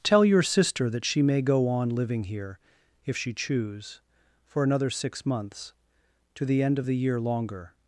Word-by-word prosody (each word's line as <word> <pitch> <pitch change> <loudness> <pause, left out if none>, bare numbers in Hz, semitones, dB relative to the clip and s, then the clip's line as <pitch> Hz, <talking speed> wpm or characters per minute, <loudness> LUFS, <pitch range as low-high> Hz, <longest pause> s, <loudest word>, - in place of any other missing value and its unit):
Tell 210 0 +7
your 195 -3 +6
sister 160 - +2
that 120 +1 -5
she 150 - +2
may 140 -1 +3
go 135 -1 +3
on 125 -1 0
living 120 -2 -2
here, 100 -2 -9 0.5
if - - -4
she 120 - -4
choose, 105 -4 -5 0.5
for 145 - -1
another 135 -1 +2
six 135 +3 -5
months, 110 -7 -5 0.6
to 140 - -4
the 135 0 +2
end 140 +1 +1
of 130 - -5
the 130 0 -1
year 125 -1 0
longer. 110 -7 -5
125 Hz, 185 wpm, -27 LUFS, 115-140 Hz, 0.6 s, Tell